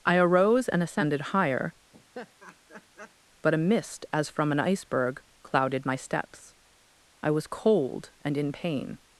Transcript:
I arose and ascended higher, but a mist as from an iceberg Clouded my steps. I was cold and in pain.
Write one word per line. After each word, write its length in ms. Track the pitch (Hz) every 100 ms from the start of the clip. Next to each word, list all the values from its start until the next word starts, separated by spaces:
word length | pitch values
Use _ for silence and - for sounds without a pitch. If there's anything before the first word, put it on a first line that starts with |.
I 140 | - 180
arose 500 | 175 180 202 247 240
and 140 | 180
ascended 400 | 170 - 151 143
higher, 540 | - 190 160 131 175 - _ - _ 247 220 _ - - _ 220 _ - 208 _ _ _
but 120 | 160
a 40 | 156
mist 480 | 165 220 - - -
as 180 | 151 147
from 220 | - 151
an 80 | 143
iceberg 640 | 135 196 - 131 123 135 _ _
Clouded 440 | - 139 131 131 139
my 100 | 131
steps. 580 | - 151 - - - _ _ _ _ _ _ _
I 80 | 151
was 160 | 151 -
cold 640 | - - 208 131 - - _
and 160 | 143 143
in 160 | 143
pain. 480 | - 175 143 - - _